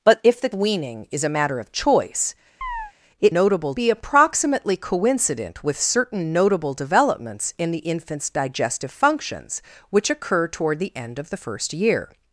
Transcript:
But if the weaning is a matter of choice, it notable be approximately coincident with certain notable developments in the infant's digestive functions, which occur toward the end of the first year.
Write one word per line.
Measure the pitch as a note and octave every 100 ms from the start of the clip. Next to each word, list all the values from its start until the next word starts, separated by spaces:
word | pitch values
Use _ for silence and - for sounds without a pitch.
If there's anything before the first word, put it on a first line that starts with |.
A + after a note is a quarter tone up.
But | - A3
if | G#3+ -
the | C4
weaning | F#3+ G#3 G3+ C3+ A2+ G#2
is | D3+
a | D3+
matter | D3+ D3 B2+
of | G#2
choice, | - C#4+ A3 F#2+ - - - _ _ B5+ A#5 G#5+ _ _ _
it | -
notable | E3+ G3 F#3+ D3+ C#3
be | A#3
approximately | G#3+ - C#4+ D#4+ - D4 C4+ - F#3
coincident | - F3+ A3 C4+ - A#2+ F2+ -
with | D3 C#3
certain | - A#3+ B3+ G#3 D#3+
notable | E3 G3 F#3+ D3+
developments | C3+ C#3 G3 C#4 - A2+ G2+ - -
in | E3+
the | E3
infant's | E3 E3+ - D3 -
digestive | D3+ C3+ C3+ A#2+ - -
functions, | - G3 G#3+ - E2 A1+ - - - _
which | G3+ -
occur | D#4+ - F3+ E3
toward | - D#3+ D3+
the | F#3+ C3
end | A#2 A#2+
of | D3
the | G3
first | - G2+ -
year. | D3+ A3 C#3+ - _ _